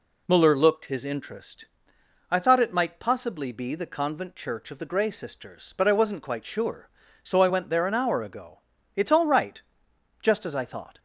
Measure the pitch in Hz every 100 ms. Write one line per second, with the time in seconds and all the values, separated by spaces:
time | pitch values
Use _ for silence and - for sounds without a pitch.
0 | _ _ - 180 160 139 120 - - 131
1 | 135 143 - 101 - - - _ _ _
2 | _ _ _ 180 254 254 240 175 170 _
3 | 226 247 247 170 135 113 123 160 180 -
4 | 147 156 180 - - 113 - 135 156 185
5 | 214 - 120 - 101 - - - 196 208
6 | 214 185 - 117 - 208 226 - - _
7 | _ _ - 185 185 185 170 170 180 226
8 | 262 139 107 101 85 82 _ _ _ -
9 | 202 311 320 254 202 - _ _ _ _
10 | _ _ 220 208 170 143 123 110 - -